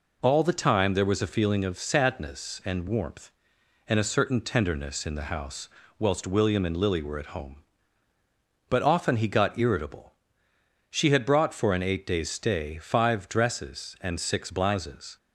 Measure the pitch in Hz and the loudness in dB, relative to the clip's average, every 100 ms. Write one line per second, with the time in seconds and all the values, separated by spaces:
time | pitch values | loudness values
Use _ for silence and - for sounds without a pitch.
0 | _ _ 127 147 160 170 151 104 98 95 | _ _ 2 4 2 2 2 4 4 4
1 | 98 98 101 - 104 101 95 92 - 151 | 2 0 -2 2 2 2 0 -4 0 2
2 | 131 - 71 71 - - 98 92 85 113 | 2 0 -12 -10 -14 -10 -4 -4 -2 -4
3 | 80 - - _ _ _ _ _ - 107 | -4 -10 -20 _ _ _ _ _ 0 0
4 | 104 - - 120 - 123 90 76 71 - | 2 0 0 -2 0 0 0 -2 -6 -6
5 | 82 76 76 80 71 - - - - _ | -6 -6 -6 -6 -8 -12 -16 -20 -20 _
6 | 107 92 95 98 107 104 87 82 101 87 | 0 0 0 2 4 2 0 0 0 0
7 | 73 76 76 80 69 69 _ _ _ _ | -4 -8 -8 -10 -12 -16 _ _ _ _
8 | _ _ _ _ _ _ _ 123 143 170 | _ _ _ _ _ _ _ 2 2 2
9 | - 117 110 107 98 - 120 90 73 - | 2 0 2 2 2 2 0 0 -4 -12
10 | - _ _ _ _ _ _ _ _ - | -18 _ _ _ _ _ _ _ _ 0
11 | 156 139 113 143 160 - 110 90 92 95 | 2 2 4 2 2 0 2 2 0 -2
12 | - 87 80 - 117 90 73 80 - 120 | -2 -2 -2 -4 -2 -2 -4 -10 0 2
13 | 117 110 - 110 117 - 69 67 - - | 4 2 0 0 0 0 -10 -12 -16 -8
14 | 92 85 - 101 - 87 95 101 78 65 | -6 -6 -4 -4 -4 -2 0 0 -6 -14
15 | - - _ | -18 -20 _